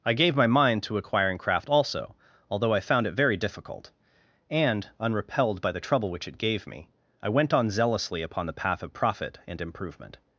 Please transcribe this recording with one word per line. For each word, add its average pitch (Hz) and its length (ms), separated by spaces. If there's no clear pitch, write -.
I 120 100
gave 156 220
my 131 120
mind 120 360
to 107 140
acquiring 95 400
craft 90 320
also, 143 480
although 110 240
I 98 60
found 120 260
it 82 60
very 117 240
difficult; - 560
and, 135 380
unrepelled 110 600
by 92 120
the 90 80
trouble 110 300
which 85 180
it 71 100
gave 110 280
me, 64 220
I 101 60
went 143 240
on 120 180
zealously 101 520
upon 85 240
the 82 80
path 92 280
of 85 120
profit - 520
and 85 140
improvement. 82 580